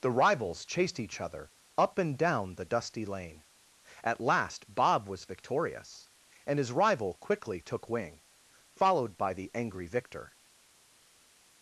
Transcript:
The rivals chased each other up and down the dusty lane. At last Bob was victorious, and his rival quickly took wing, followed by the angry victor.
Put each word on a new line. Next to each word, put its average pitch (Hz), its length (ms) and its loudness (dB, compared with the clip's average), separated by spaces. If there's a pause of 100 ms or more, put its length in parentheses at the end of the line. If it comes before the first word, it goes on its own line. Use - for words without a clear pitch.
The 127 160 2
rivals 131 480 4
chased - 340 -2
each 107 220 -6
other 135 300 -8 (260)
up - 220 4
and 156 180 0
down 120 380 0
the 92 100 -6
dusty 117 400 -2
lane. 87 380 -10 (600)
At 117 160 0
last 131 480 0
Bob 123 400 2
was 95 220 -8
victorious, 110 800 -4 (400)
and 143 100 0
his 127 140 0
rival 135 500 2
quickly 95 400 -4
took - 260 -6
wing, 95 360 -4 (480)
followed 147 440 2
by 95 200 0
the 95 180 -8
angry 98 320 -4
victor. - 500 -8 (1300)